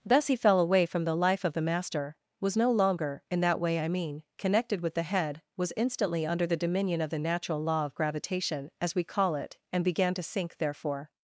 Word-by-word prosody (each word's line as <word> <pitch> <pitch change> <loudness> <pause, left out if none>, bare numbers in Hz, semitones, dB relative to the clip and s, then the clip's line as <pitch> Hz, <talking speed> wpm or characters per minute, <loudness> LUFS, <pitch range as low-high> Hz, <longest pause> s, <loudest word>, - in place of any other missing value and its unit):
Thus 275 +4 +5
he 270 - +3
fell 210 -6 +6
away 180 +1 +5
from 170 0 -2
the 165 -1 0
life 185 +2 +3
of 175 -4 0
the 165 - -2
Master; 160 -3 -2 0.2
was 195 0 -1
no 235 +3 +4
longer, 180 -10 +1
in 180 -1 0
that 175 -1 +3
way 165 -1 0
I 160 - -1
mean, 160 -4 -3
connected 210 +1 +1
with 170 -1 -3
the 165 - +1
Head, 165 -4 -1 0.2
was 180 -1 -2
instantly 205 -9 0
under 170 +2 0
the 170 - +2
dominion 175 0 0
of 155 - -1
the 155 0 -3
natural 165 -1 -1
law 160 -1 0
of 145 - -8
gravitation, 155 -1 -2
as 175 +1 -2
we 180 - +2
call 185 -1 +1
it, 145 - -7
and 180 -1 +1
began 180 0 +2
to 185 -1 -5
sink. 170 +1 -4
Therefore 145 -1 -4
170 Hz, 225 wpm, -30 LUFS, 160-185 Hz, 0.2 s, fell